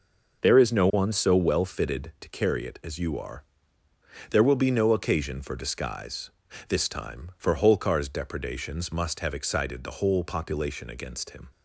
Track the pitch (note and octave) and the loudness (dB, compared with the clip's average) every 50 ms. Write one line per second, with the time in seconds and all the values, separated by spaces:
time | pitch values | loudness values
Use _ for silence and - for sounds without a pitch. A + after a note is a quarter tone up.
0 | _ _ _ _ _ _ _ _ - F#2+ A#2 C3 B2+ A2 A#2+ G#2 F#2 F#2+ G2+ G2+ | _ _ _ _ _ _ _ _ 4 8 8 8 8 6 4 4 4 4 4 4
1 | F#2+ G#2+ A2 - - G2+ F2+ F#2 F2+ D#2+ D2 E2 F#2+ F#2 - - E2 C#2 C#2 C2+ | 2 0 0 0 4 4 4 6 4 4 2 2 0 -2 -2 -2 -2 -2 -2 -4
2 | C#2 - - _ - - - - G#2+ F#2 C#2+ A#1+ A#1+ A#1+ - - - E2 D2+ D#2+ | -6 -10 -14 _ -18 -16 -6 -2 -2 0 0 -2 -6 -8 -12 -12 -12 -12 -6 -4
3 | F2 E2 D2 G#1+ G1+ - A#1+ - _ _ _ _ _ _ _ _ _ _ _ _ | -4 -4 -4 -4 -6 -8 -12 -14 _ _ _ _ _ _ _ _ _ _ _ _
4 | _ _ - - - - - G#2+ A2+ C3+ C#3+ B2+ C3+ C3 B2+ A#2 A2 A2+ A2+ F#2+ | _ _ -20 -20 -12 2 4 4 6 6 4 4 4 2 2 4 4 4 2 2
5 | - - G2+ D#2+ C#2+ C#2 C2+ C#2 C#2+ - C2+ B1+ - - - - C#2+ A#1 G1+ G1+ | 2 0 0 0 0 -4 -8 -8 -8 -8 -8 -6 -6 -8 -6 -6 -6 -8 -6 -10
6 | G#1 A#1 - - - - _ _ _ _ - - - _ F#2+ E2+ - - - - | -12 -12 -12 -12 -12 -14 _ _ _ _ -20 -20 -6 _ -2 -2 -2 -2 -4 -8
7 | A1 A1 A1+ A#1 D2 F2 - _ - F#2 D#2+ D2 F#2+ G#2+ G#2+ F#2+ - G#2 E2+ D2+ | -10 -10 -12 -12 -14 -14 -16 _ 0 0 2 6 6 6 6 6 2 0 0 0
8 | C#2+ C#2 - D#2 C#2 - - C#2 C2+ B1+ B1 C2 - - C#2+ E2 E2+ - E2 E2 | -2 -2 -6 -8 -6 -6 -6 -6 -6 -6 -8 -8 -8 -8 -6 -6 -6 -4 -4 -4
9 | E2+ D#2+ - - E2+ D#2 C#2+ D#2 - - - D#2 C#2 C#2 B1+ B1 B1+ - - - | -4 -4 -4 -4 -4 -6 -6 -4 -6 -4 -2 -2 -2 -4 -6 -8 -10 -12 -6 -2
10 | G2+ G2 F#2+ F#2 E2+ - - E2 D#2+ - D#2+ D2 D2+ C#2+ - - - A#1 A1+ A#1+ | 0 2 2 0 -2 -2 -6 -6 -4 -4 -4 -4 -4 -4 -6 -8 -12 -14 -12 -12
11 | - B1+ A#1+ - - - - - A#1+ C2 _ _ | -12 -12 -10 -10 -12 -12 -14 -18 -20 -20 _ _